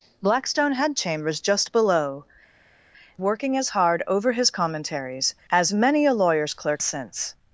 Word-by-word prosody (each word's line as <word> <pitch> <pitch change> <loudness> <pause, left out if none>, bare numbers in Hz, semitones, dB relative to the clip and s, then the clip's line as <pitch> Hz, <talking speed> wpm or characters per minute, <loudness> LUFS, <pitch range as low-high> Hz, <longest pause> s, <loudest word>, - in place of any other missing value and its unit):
Blackstone 265 +8 +1
had 285 +2 -1
chambers 155 -2 -2
just 200 +4 +1
below, 160 -11 +1 0.9
working 220 +8 -2
as 265 -1 0
hard 175 -3 +2
over 205 +7 +1
his 245 0 +4
Commentaries 150 -6 -3 0.2
as 175 +2 +4
many 270 +8 +3
a 275 -3 +4
lawyer's 160 -7 +1
clerk 150 -1 -3
since. 130 - -4
190 Hz, 135 wpm, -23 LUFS, 155-250 Hz, 0.9 s, his